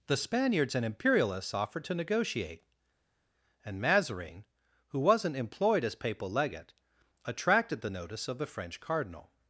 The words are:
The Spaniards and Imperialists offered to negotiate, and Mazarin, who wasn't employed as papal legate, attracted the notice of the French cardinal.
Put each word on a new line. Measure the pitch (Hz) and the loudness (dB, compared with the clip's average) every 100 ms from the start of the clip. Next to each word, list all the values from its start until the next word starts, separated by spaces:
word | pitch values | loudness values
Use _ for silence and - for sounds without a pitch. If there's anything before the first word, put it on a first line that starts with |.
| - | 0
The | 139 | -2
Spaniards | - 240 269 190 135 | 0 0 2 4 2
and | 127 | 2
Imperialists | 113 110 254 247 110 92 - | -2 0 4 4 4 0 -4
offered | 101 104 165 | -2 -2 -4
to | - | -4
negotiate, | 175 165 214 - 117 82 85 _ _ _ _ _ _ _ _ _ _ | -4 0 0 0 -2 -4 -8 _ _ _ _ _ _ _ _ _ _
and | 113 98 | -10 -2
Mazarin, | 127 196 156 92 82 85 - _ _ _ _ | 2 2 2 -6 -8 -12 -20 _ _ _ _
who | 139 | 2
wasn't | 147 220 175 135 | 4 4 2 -4
employed | 113 - 208 208 | -6 0 2 4
as | 117 | 0
papal | - 117 107 98 | -2 -6 -4 -2
legate, | 113 147 82 - _ _ _ _ _ | 0 -2 -4 -14 _ _ _ _ _
attracted | - 117 - 214 220 127 | -10 -2 4 4 2 -4
the | 110 | -4
notice | 95 85 110 - | -6 -8 -8 -6
of | 127 | -6
the | 147 | -6
French | - 87 - | -6 -10 -10
cardinal. | - 160 110 82 - _ | -4 -2 -2 -10 -16 _